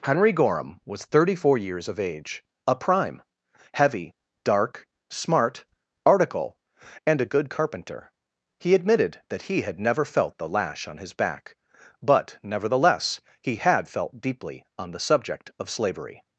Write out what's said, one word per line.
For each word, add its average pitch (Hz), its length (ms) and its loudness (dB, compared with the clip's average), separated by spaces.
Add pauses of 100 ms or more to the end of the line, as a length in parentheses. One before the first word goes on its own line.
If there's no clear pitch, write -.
Henry 185 300 2
Gorham 82 500 0
was 101 220 -10
thirty 175 300 4
four 143 240 2
years 92 280 -6
of 101 120 -8
age, 80 440 -6 (220)
a 127 80 2
"prime," 127 480 -2 (520)
heavy, 117 400 2 (320)
dark, 107 420 0 (220)
smart, - 560 0 (400)
"article," 110 520 4 (480)
and 156 140 2
a 117 80 0
good 139 220 0
carpenter. 90 600 -6 (500)
He 180 140 4
admitted 180 540 2
that 95 140 -8
he 196 180 -2
had 90 180 -4
never 120 280 0
felt 92 320 -2
the 82 100 -6
lash 87 400 -4
on 78 80 -12
his 87 160 -14
back, - 460 -6 (440)
but, - 400 2
nevertheless, 107 760 0 (220)
he 113 160 -4
had 120 320 0
felt 104 320 -6
deeply 127 440 -8 (120)
on 90 140 -12
the 85 120 -10
subject 117 560 -2
of 95 100 -6
slavery. 90 540 -4 (140)